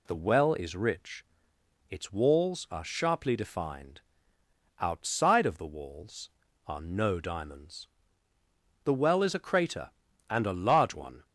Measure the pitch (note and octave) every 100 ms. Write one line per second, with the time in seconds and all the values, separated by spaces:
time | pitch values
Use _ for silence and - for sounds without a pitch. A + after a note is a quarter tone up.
0 | - E2+ F2 B2 D3+ - E2+ E2+ A2+ F2
1 | - - _ _ _ _ _ _ _ F#2+
2 | - G2 B2+ D#3+ F3+ F3+ - E2+ E2+ -
3 | E3 E3 C#3 A2+ G#2 - D#2+ C#2 C#2 D2
4 | _ _ _ _ _ _ _ _ F2 E2
5 | - - D#3+ A#3 C#3 - E2 D2+ C#2+ C#2+
6 | G2 - - _ _ _ - D#2 E2 F#2+
7 | G#2+ F2+ F2 E2+ D2+ C#2+ C#2+ - - _
8 | _ _ _ _ _ _ _ _ D3 C3+
9 | D3+ F3+ G3 F3+ - F#3 F3 - C#2 _
10 | _ _ _ A2+ G#2 F2+ G2+ D#3 B2+ D#2+
11 | C2 B1 _